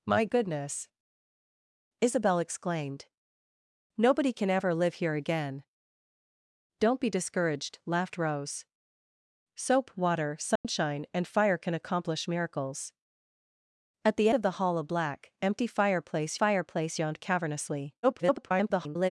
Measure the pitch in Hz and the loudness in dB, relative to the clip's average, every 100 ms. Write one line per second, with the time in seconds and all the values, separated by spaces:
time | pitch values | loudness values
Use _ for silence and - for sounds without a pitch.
0 | - 208 226 247 196 147 143 - - _ | 4 2 4 0 0 -4 -6 -8 -10 _
1 | _ _ _ _ _ _ _ _ _ _ | _ _ _ _ _ _ _ _ _ _
2 | 240 247 208 175 165 - 185 165 143 139 | 0 4 2 2 0 -6 -4 -4 -4 -8
3 | - _ _ _ _ _ _ _ _ - | -14 _ _ _ _ _ _ _ _ 2
4 | 233 277 269 - 202 190 190 165 175 - | 4 4 2 0 2 2 2 2 0 0
5 | 170 151 143 165 143 139 - _ _ _ | -2 -2 -2 -2 -2 -8 -14 _ _ _
6 | _ _ _ _ _ _ _ _ 214 262 | _ _ _ _ _ _ _ _ 2 2
7 | 240 185 - 190 170 143 - - - 175 | 0 -2 -4 -2 -2 -2 -8 -12 -4 -2
8 | 185 - 160 147 143 - - _ _ _ | -2 -4 -2 -2 -6 -10 -14 _ _ _
9 | _ _ _ _ _ - - 262 254 - | _ _ _ _ _ -10 2 2 0 -2
10 | 180 165 147 151 - - - - 151 147 | 0 0 -2 -4 -2 -2 -2 -2 -2 -2
11 | 151 180 180 208 202 170 - 165 - 180 | -4 -4 0 2 2 2 -2 -4 -2 -2
12 | 170 160 - 170 170 - 135 143 - _ | -2 -4 -2 -2 -2 -4 -6 -6 -12 _
13 | _ _ _ _ _ _ _ _ _ _ | _ _ _ _ _ _ _ _ _ _
14 | 214 214 214 247 196 175 185 170 151 170 | 0 4 4 4 2 0 0 0 -2 -2
15 | 156 135 - _ 190 208 240 - 202 180 | -2 -6 -16 _ -2 0 -2 2 2 2
16 | - 160 156 - 214 196 165 170 160 - | -2 -4 -4 0 2 2 0 -4 -2 -2
17 | 156 156 - 180 165 147 - 147 143 _ | -4 -4 -2 -2 0 -4 -4 -6 -6 _
18 | 254 - 175 285 - 185 208 185 147 151 | 0 2 0 0 0 0 2 0 -2 0
19 | 185 | 0